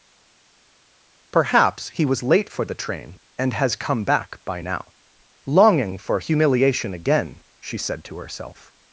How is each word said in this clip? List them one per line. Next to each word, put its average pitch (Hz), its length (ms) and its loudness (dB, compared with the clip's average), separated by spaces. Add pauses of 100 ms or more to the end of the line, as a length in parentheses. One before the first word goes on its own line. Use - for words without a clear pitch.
(1300)
Perhaps 151 580 2
he - 140 0
was 131 200 0
late 180 260 2
for - 140 -4
the 101 100 -6
train 80 460 -10 (180)
and 127 160 0
has 127 220 0
come 123 260 -2
back - 420 -2
by 90 180 -6
now. 87 340 -8 (500)
Longing 143 540 4
for 101 220 -2
humiliation 135 760 2
again!" 87 500 -2 (160)
she - 160 -10
said 78 280 -6
to - 120 -12
herself. - 560 -14 (200)